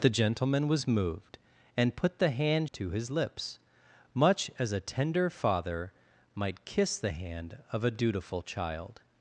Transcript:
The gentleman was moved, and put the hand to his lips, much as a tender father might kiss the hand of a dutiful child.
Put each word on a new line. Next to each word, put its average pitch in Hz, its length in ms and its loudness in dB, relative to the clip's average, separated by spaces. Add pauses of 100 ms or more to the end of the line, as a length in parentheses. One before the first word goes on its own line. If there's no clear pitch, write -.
The 139 80 6
gentleman 131 580 2
was 147 200 0
moved, 95 500 0 (400)
and 120 180 2
put - 220 0
the 165 140 2
hand 151 400 0
to 92 180 -4
his 117 220 -4
lips, - 480 -4 (520)
much 165 460 4
as 113 140 0
a 98 80 0
tender 160 500 0
father 87 640 -2 (420)
might 98 300 -4
kiss - 340 0
the 98 140 -2
hand 85 460 -8 (140)
of 110 120 -2
a 120 80 2
dutiful 104 500 0
child. 85 600 -6 (180)